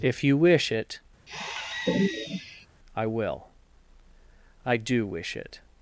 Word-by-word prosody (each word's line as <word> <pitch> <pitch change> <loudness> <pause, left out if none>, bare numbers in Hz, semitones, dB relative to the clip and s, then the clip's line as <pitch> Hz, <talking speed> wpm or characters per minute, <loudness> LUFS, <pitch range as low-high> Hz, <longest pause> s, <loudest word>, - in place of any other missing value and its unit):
"If 130 0 +1
you 140 -1 +6
wish 165 +1 +6
it, 110 -1 -3 2.0
I 110 +1 -1
will." 110 -1 -3 1.1
"I 120 -2 +3
do 115 0 0
wish 90 -3 -6
it. - - -12
115 Hz, 105 wpm, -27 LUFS, 110-140 Hz, 2.0 s, you